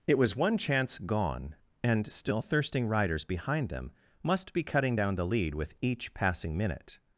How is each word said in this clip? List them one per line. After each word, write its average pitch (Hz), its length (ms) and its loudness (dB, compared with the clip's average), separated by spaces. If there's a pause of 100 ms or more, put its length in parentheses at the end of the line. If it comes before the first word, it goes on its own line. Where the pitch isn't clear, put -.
It 143 100 6
was 117 180 4
one 190 220 2
chance 135 420 0
gone; 80 560 0 (280)
and 110 300 2
still - 300 0
thirsting 139 460 0
riders 101 380 0
behind 123 440 -4
them 65 220 -8 (320)
must 180 300 -2
be 170 100 0
cutting 131 340 0
down 101 200 2
the 87 120 0
lead 90 280 0
with 76 260 -4
each 123 340 -4
passing 87 420 -2
minute. 95 420 -4 (200)